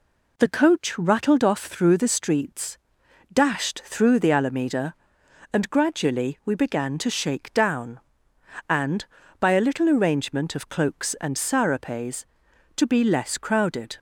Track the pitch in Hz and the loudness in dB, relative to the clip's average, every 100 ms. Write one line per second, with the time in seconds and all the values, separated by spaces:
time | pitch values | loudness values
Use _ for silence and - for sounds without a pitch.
0 | _ _ _ _ 233 - 302 349 - - | _ _ _ _ 0 4 4 4 0 -4
1 | 175 214 - 294 214 202 - - 175 180 | 0 0 4 4 4 0 -6 0 4 4
2 | 240 - - 151 143 - - - _ _ | 2 -2 0 -2 -2 -10 -14 -14 _ _
3 | _ _ _ 214 277 202 - - - - | _ _ _ 2 2 0 -6 -8 -14 0
4 | 226 247 170 147 135 131 127 127 147 - | 4 4 4 2 0 -2 -2 -2 -4 -8
5 | _ _ _ _ - 214 196 285 320 - | _ _ _ _ -4 -4 0 0 0 0
6 | 147 123 127 147 - 208 277 160 135 147 | -2 0 -4 -6 -4 -2 -2 -2 -4 -4
7 | 240 - 160 135 - - 214 139 120 123 | -4 -4 -4 -6 -2 0 0 -2 -10 -16
8 | _ _ _ _ _ - - 156 139 190 | _ _ _ _ _ -20 -2 0 0 -2
9 | - _ _ _ 185 185 240 277 330 277 | -6 _ _ _ 2 4 2 0 2 4
10 | 185 147 - 135 160 151 - - 147 - | 2 0 -2 -4 -4 -6 -8 -2 -2 -2
11 | - - 151 135 - 269 208 131 - 120 | -10 -6 -6 -6 -2 0 0 -2 -6 -8
12 | 120 - - _ _ _ _ - 277 240 | -8 -10 -16 _ _ _ _ -2 2 2
13 | 226 147 - - - 220 202 131 110 - | 2 0 -2 -10 -2 0 0 -4 -12 -16